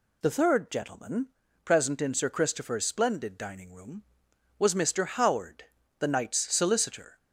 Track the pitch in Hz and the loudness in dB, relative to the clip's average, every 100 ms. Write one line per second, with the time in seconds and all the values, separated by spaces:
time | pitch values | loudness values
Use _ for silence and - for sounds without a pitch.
0 | _ _ 156 - 339 254 147 123 - - | _ _ -2 4 4 4 0 -6 -6 -16
1 | - 190 262 _ _ _ - 165 135 143 | -6 -4 -4 _ _ _ 2 4 4 -2
2 | 143 127 139 - 151 - - 113 - - | -2 0 -2 0 0 0 -6 -4 -4 0
3 | 240 185 113 92 101 95 90 90 98 190 | 0 0 -6 -8 -12 -12 -16 -18 -16 -16
4 | _ _ _ _ _ _ 202 185 160 - | _ _ _ _ _ _ 2 2 0 0
5 | 180 - 233 123 87 - - _ _ _ | -4 2 2 2 -6 -18 -20 _ _ _
6 | 147 139 117 - - - 175 220 - - | 0 0 0 -4 -2 0 2 2 0 -6
7 | - _ _ | -18 _ _